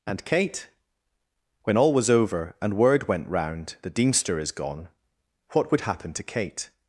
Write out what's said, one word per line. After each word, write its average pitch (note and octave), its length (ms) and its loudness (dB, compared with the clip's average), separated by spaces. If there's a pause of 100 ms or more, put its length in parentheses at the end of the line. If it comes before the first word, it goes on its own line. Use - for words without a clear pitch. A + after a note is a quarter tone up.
And G2+ 180 -6
Kate? - 420 -2 (960)
When G#2 140 2
all D3 160 6
was B2 160 2
over G2 500 2
and G#2 140 -2
word B2+ 340 4
went F2+ 200 -2
round, E2 540 -4
"The F#2+ 80 -8
Deemster A2+ 500 2
is D2+ 120 -6
gone," D2+ 360 -8 (640)
what - 220 0
would D3+ 100 2
happen F2 320 -6
to - 100 -8
Kate? - 460 -6 (180)